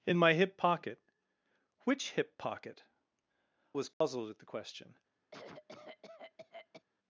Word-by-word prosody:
"In 180 Hz, -, +3 dB
my 165 Hz, -1 st, +9 dB
hip 190 Hz, +3 st, +3 dB
pocket." 175 Hz, -2 st, +1 dB, 0.8 s
"Which 270 Hz, +2 st, 0 dB
hip 450 Hz, 0 st, -2 dB
pocket?" -, -, -9 dB, 0.9 s
Was 135 Hz, -2 st, -4 dB
puzzled 125 Hz, -8 st, -2 dB
at 110 Hz, -, -15 dB
the -, -, -24 dB
question. -, -, -12 dB
175 Hz, 100 wpm, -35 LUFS, 140-195 Hz, 0.9 s, my